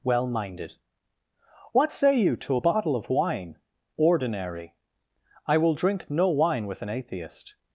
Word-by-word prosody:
well 125 0 +1
minded. 105 -7 -6 1.0
What 285 +6 +4
say 280 -2 +3
you 210 - +3
to 135 - -2
a 125 - +1
bottle 170 -4 +1
of 115 - -7
wine? 85 -3 -1 0.4
ORDINARY. 100 - 0 0.7
I 150 +1 +5
will 165 0 +3
drink 185 +4 -1
no 175 +6 +2
wine 150 - +1
with 95 -1 -8
an 105 - -6
atheist. 105 -9 -8
130 Hz, 145 wpm, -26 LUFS, 105-170 Hz, 1.0 s, I